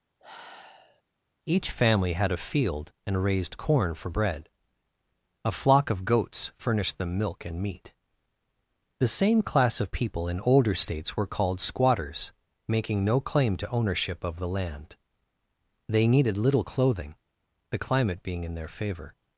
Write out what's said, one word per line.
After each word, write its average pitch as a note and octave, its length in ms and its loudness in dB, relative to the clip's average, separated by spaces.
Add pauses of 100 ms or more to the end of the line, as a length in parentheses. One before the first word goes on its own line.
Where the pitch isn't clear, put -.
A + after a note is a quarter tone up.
(1400)
Each F3 260 -2
family G2+ 420 2
had F#2 180 0
a F2+ 60 0
field E2+ 560 -2 (140)
and F#2+ 160 0
raised G2 340 0
corn G2+ 380 0
for F2+ 160 -8
bread. F2 400 -2 (960)
A A2 80 0
flock C#3 360 4
of F#2+ 160 -2
goats - 520 0
furnished G#2+ 400 -2
them F2+ 200 -2
milk G2 280 -4
and E2+ 160 -4
meat. G2 320 -8 (1040)
The B2+ 80 4
same G#3+ 340 4
class B2+ 380 2
of G2+ 140 -2
people E2+ 340 -4
in F2 140 -2
older B2 340 4
States - 400 -4
were G#2 120 -2
called F#2 340 -2
squatters, A2 720 0 (340)
making A2 380 0
no A#2 160 2
claim B2+ 360 0
to G2 120 -6
ownership G2+ 560 -2
of E2+ 140 -6
the F2+ 100 -4
land. E2+ 480 -6 (920)
They A2 200 4
needed A#2+ 300 4
little A#2+ 280 2
clothing, G2 500 0 (560)
the G#2 80 -4
climate A#2 420 0
being F2 220 -6
in E2 120 -6
their D#2+ 120 -8
favor. E2+ 480 -8 (240)